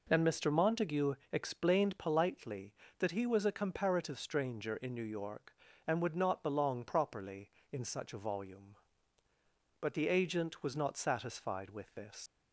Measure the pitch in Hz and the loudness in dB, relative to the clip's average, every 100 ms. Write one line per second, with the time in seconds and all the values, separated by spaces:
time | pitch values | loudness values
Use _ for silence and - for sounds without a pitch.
0 | - 160 165 156 156 151 196 226 190 147 | 4 4 4 4 2 4 4 2 0 2
1 | 143 135 _ 160 - - 170 185 202 - | 0 -2 _ -6 -4 0 4 4 4 0
2 | 170 156 180 - 120 101 101 _ - _ | 2 4 2 0 -8 -8 -8 _ -20 _
3 | 185 175 240 226 202 - 196 - 196 180 | 0 0 2 2 2 0 -4 0 2 2
4 | - 131 - 151 131 113 110 110 127 120 | 0 -8 -2 0 0 -4 -4 -4 -4 -4
5 | 113 107 101 104 - _ - - - 165 | -4 -4 -6 -8 -16 _ -20 -10 -2 0
6 | 170 160 185 - 151 143 143 123 117 165 | 0 2 0 2 0 2 2 0 0 0
7 | 143 113 95 98 101 _ _ 135 117 139 | 0 -4 -8 -10 -14 _ _ -8 -4 -6
8 | - 107 107 101 98 95 98 104 _ _ | -8 -6 -4 -4 -6 -14 -18 -20 _ _
9 | _ _ _ _ _ _ _ _ 151 147 | _ _ _ _ _ _ _ _ -4 -2
10 | 160 180 180 175 165 - 143 120 143 - | 2 2 2 0 -2 -2 -4 -2 -2 0
11 | - 120 123 - - 95 98 104 98 - | -2 -2 -4 -6 -4 -4 -6 -10 -10 -12
12 | 104 - - _ _ | -12 -14 -16 _ _